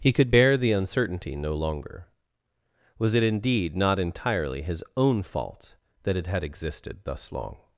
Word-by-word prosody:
He 135 - +6
could 125 -1 +3
bear 130 +3 +8
the 125 -3 +2
uncertainty 95 - -1
no 75 +1 -4
longer. 80 +2 -6 0.9
Was 110 0 +1
it 120 - +5
indeed 110 -5 +1
not 95 +1 +3
entirely 80 -5 -2
his 85 0 -5
own 130 -6 +3
fault - - -8 0.3
that 95 -1 0
it 90 - -3
had 90 0 -2
existed 75 -1 -8
thus - - -7
long? - - -8
95 Hz, 160 wpm, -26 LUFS, 85-120 Hz, 0.9 s, bear